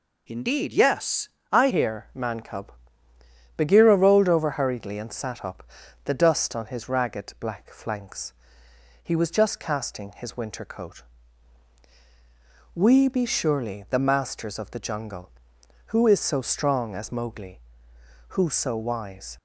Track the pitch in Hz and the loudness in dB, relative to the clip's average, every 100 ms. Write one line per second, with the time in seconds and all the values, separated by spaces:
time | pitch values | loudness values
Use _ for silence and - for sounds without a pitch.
0 | _ _ - 113 139 285 147 120 269 196 | _ _ -12 -6 -4 -2 -2 2 2 2
1 | - - - _ _ 214 269 180 120 110 | -6 -8 -8 _ _ 4 4 2 0 -2
2 | - 135 123 113 - 104 98 - _ _ | -12 -6 -4 -4 -6 -10 -10 -20 _ _
3 | _ _ _ _ _ - 151 202 226 196 | _ _ _ _ _ -4 4 6 8 8
4 | 196 202 185 170 151 143 135 123 101 104 | 8 6 6 4 2 0 -2 -2 -6 -8
5 | 113 - 135 120 95 - - - - _ | -8 -8 -8 -6 -10 -10 -20 -20 -20 _
6 | - 131 165 156 - 117 110 123 - 131 | -6 4 4 4 -4 -6 -6 -8 -2 -2
7 | 123 - - - 113 101 - - 120 107 | -2 -6 -12 -8 -8 -8 -16 -12 -8 -8
8 | 98 - - _ _ - - - _ _ | -10 -14 -14 _ _ -20 -20 -20 _ _
9 | - 165 165 - 214 - - 143 - - | -4 -2 0 2 0 0 -4 -4 -4 -10
10 | 101 - 117 - 110 - 104 - 87 - | -12 -10 -10 -8 -8 -8 -12 -10 -12 -14
11 | - - _ _ _ _ _ _ _ _ | -20 -20 _ _ _ _ _ _ _ _
12 | _ _ _ _ _ _ _ 170 208 262 | _ _ _ _ _ _ _ 2 6 6
13 | 269 254 240 - 160 143 113 101 98 127 | 4 0 -2 0 0 0 -2 -8 -2 0
14 | 135 139 131 - 107 - 107 117 - 107 | 2 2 -2 -8 -8 -8 -8 -8 -6 -6
15 | 110 95 92 - _ _ _ _ _ 226 | -6 -12 -14 -20 _ _ _ _ _ 2
16 | 233 202 - 143 123 - 147 135 117 95 | 4 4 2 -4 -4 -2 0 0 -2 -6
17 | 110 120 120 110 95 92 - - - - | -6 -6 -6 -8 -14 -16 -20 -20 -20 -20
18 | - - - - 170 - 135 113 113 117 | -20 -20 -8 -2 -2 -2 -4 -4 -4 -4
19 | 104 95 - - | -6 -12 -16 -16